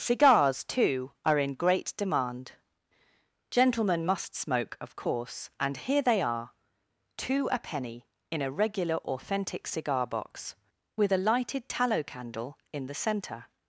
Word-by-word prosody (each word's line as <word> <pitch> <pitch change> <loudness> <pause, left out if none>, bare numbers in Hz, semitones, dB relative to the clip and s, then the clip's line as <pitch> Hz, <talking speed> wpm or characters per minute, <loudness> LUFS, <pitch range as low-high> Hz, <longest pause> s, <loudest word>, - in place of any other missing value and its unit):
Cigars, 240 - +6
too, 135 - +1 0.2
are 155 -1 +6
in 140 -1 +1
great 180 +7 +2
demand; 130 -10 -2 1.0
gentlemen 225 -9 +4
must 190 +2 -1
smoke, 125 -6 -1
of - - -11
course, 120 +1 -4
and 140 0 -1
here 280 - +1
they 230 -8 +3
are, 115 0 -2 0.6
two 275 +1 0
a 255 - +2
penny, 120 - -7 0.2
in 160 -3 -2
a 135 - 0
regular 185 +1 0
authentic 195 +7 -4
cigar 140 -6 -1
box, 110 -2 -7 0.4
with 205 -2 +3
a 190 - +5
lighted 245 +6 0
tallow 245 -8 +1
candle 125 0 -8
in 140 -3 -5
the 140 - -8
centre. 210 +5 -3
160 Hz, 140 wpm, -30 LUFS, -, 1.0 s, Cigars